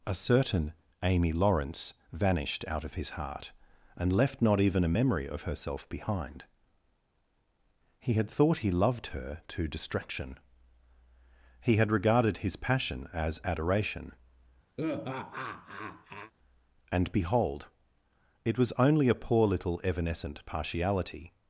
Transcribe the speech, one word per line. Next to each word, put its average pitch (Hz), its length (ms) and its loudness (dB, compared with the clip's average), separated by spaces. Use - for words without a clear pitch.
A 98 80 0
certain 98 580 2
Amy 87 280 4
Lawrence 82 600 0
vanished 87 560 0
out 78 160 -4
of 76 120 -10
his - 160 -6
heart 69 400 -8
and 90 160 0
left 113 300 2
not 104 180 4
even 95 240 4
a 82 140 4
memory 98 320 2
of 73 160 -6
herself 71 460 -6
behind. 73 560 -6
He 120 140 -2
had 107 180 2
thought 160 280 4
he 101 120 0
loved 107 360 2
her 69 420 -8
to 85 180 -4
distraction; 73 720 -6
he 113 160 4
had 107 140 4
regarded 107 480 4
his 95 160 -2
passion 69 580 -4
as 80 300 -2
adoration; 87 680 -2
and 90 220 0
behold 90 560 -2
it 113 120 0
was 123 200 4
only 139 320 4
a - 120 0
poor 113 240 4
little 90 380 0
evanescent 82 600 -4
partiality. 85 880 -4